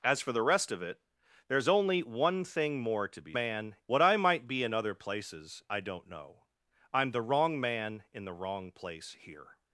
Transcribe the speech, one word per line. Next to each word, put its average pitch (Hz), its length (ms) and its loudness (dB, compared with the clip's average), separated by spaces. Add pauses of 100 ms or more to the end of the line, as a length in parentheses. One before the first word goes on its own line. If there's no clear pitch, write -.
As 135 180 2
for 131 100 -4
the 117 100 2
rest 165 300 4
of 92 100 -6
it, 87 180 -8 (480)
there's 131 200 2
only 190 340 4
one 160 420 0
thing 151 360 -2
more 110 280 0
to - 140 -12
be 80 140 -14
man. 110 560 -4
What 135 160 4
I 196 140 6
might 175 300 2
be 127 160 -2
in 113 100 0
other 107 220 0
places 92 760 -10
I 101 120 -2
don't 92 260 -8
know: 78 380 -16 (480)
I'm 135 180 2
the 120 100 0
wrong 143 380 2
man 110 540 -2
in 104 120 -10
the 92 80 -8
wrong 92 380 -6
place 82 480 -12
here. 76 380 -20 (160)